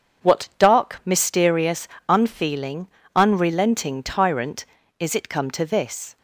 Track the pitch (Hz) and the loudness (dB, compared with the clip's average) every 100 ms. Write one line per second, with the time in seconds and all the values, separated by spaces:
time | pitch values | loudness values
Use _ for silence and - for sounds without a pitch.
0 | _ _ 180 - - _ 196 233 - - | _ _ 0 0 -2 _ 6 6 2 -10
1 | - 185 - 180 175 165 160 170 - - | -4 -2 -2 2 2 2 -2 -4 -10 -12
2 | - 190 226 - 160 143 135 147 185 _ | 0 2 2 -2 -6 -4 -8 -10 -14 _
3 | _ 180 202 196 170 165 214 226 147 135 | _ 2 2 4 0 2 0 0 -4 -8
4 | - - 190 139 127 170 - _ _ _ | -6 0 0 0 -6 -10 -18 _ _ _
5 | 160 - - 151 135 - 156 214 123 - | -6 -6 -6 -6 -6 -6 -2 -2 -4 -12
6 | - _ | -16 _